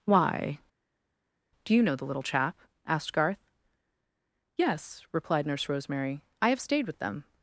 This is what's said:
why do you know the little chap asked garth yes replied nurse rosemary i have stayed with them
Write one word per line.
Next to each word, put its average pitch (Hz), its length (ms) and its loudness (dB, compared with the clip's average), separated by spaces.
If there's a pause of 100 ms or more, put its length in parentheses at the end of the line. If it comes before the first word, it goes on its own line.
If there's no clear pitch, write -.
why 175 540 2 (1040)
do 214 100 2
you 240 80 6
know 156 140 2
the 135 80 -8
little 139 180 -6
chap 139 360 -2 (260)
asked - 300 -2
garth 165 340 0 (1080)
yes 240 540 -2
replied 156 340 0
nurse 143 240 -4
rosemary 139 520 -4 (200)
i 220 80 4
have 254 100 0
stayed 285 260 -2
with - 120 -8
them 120 260 -6 (180)